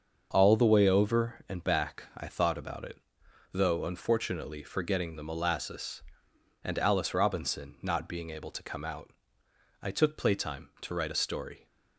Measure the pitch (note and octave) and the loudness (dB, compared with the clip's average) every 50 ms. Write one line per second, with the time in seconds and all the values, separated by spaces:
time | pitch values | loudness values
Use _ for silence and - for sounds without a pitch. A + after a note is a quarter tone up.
0 | _ _ _ _ _ _ - G2 F#2+ G2+ G#2+ A2 B2 A2 A2 G#2 G2+ G2 F#2+ G2+ | _ _ _ _ _ _ 4 6 8 8 8 6 6 6 8 8 8 6 6 4
1 | G#2+ G#2 A#2 A#2 A#2 A2+ - - - - F#2+ F2+ - F2+ E2+ D#2 D2+ - - - | 4 4 2 0 0 -2 -6 -14 -10 -8 -8 -4 0 0 0 0 0 -4 -8 -16
2 | - - - - - D#2 - - F2 E2+ D#2+ D2+ C#2 - - D2 - - - _ | -18 -16 -12 -10 -10 -10 -2 0 0 0 0 -2 -8 -8 -8 -8 -10 -12 -12 _
3 | _ _ _ _ _ - _ _ _ _ - F#2 G2 F2+ E2+ E2 D#2+ E2+ F2+ - | _ _ _ _ _ -20 _ _ _ _ 0 2 2 2 2 2 0 -4 -4 -4
4 | - - A#2 A2 - - F#2 E2 C#2 C#2 D#2 D2+ D2 - - F#2+ E2+ D#2+ F#2+ F#2 | 0 0 0 0 0 -4 -4 -4 -4 -6 -8 -10 -10 -6 -4 -4 -2 0 0 0
5 | F2 E2 D#2+ - D#2 D#2 E2 E2 E2+ E2+ E2+ D#2 - - - - - - - - | 0 -4 -6 -8 -6 -4 -4 0 0 0 0 0 -4 -8 -10 -10 -10 -10 -12 -12
6 | - - - _ _ _ _ _ _ _ _ _ - - E2+ - - G2+ G#2 F#2+ | -16 -18 -20 _ _ _ _ _ _ _ _ _ -6 -4 -2 2 2 4 2 2
7 | E2+ - - F#2 G2 G#2+ F#2 E2+ D#2+ - - D2 C#2+ C#2 C#2+ _ - F#2 E2+ D2 | 0 0 0 2 2 2 2 -2 -4 -6 -6 -6 -10 -12 -12 _ -2 -2 -2 -2
8 | D#2 - F2+ E2+ E2 E2 D#2 D#2 D#2 D#2 - - - - - D2 D2+ D#2 D#2 D#2 | -2 -4 -8 -6 -6 -6 -8 -8 -10 -10 -10 -10 -10 -8 -8 -6 -6 -6 -6 -8
9 | - - _ _ _ _ _ _ _ _ _ _ _ _ _ _ - G2+ F#2+ - | -12 -16 _ _ _ _ _ _ _ _ _ _ _ _ _ _ -8 -6 2 2
10 | D#3+ D3 - - - A#2 G2+ G2+ - D#2 C#2+ C#2 D2 - _ _ - - F2 E2+ | 2 2 2 0 2 2 2 2 -2 -6 -6 -8 -10 -18 _ _ -8 -4 -2 -2
11 | D#2+ D2+ D#2 - - - F2 D2 C2+ C#2+ D2 - _ _ _ _ _ _ _ | -2 -2 -2 -4 -2 -2 -4 -6 -6 -8 -12 -16 _ _ _ _ _ _ _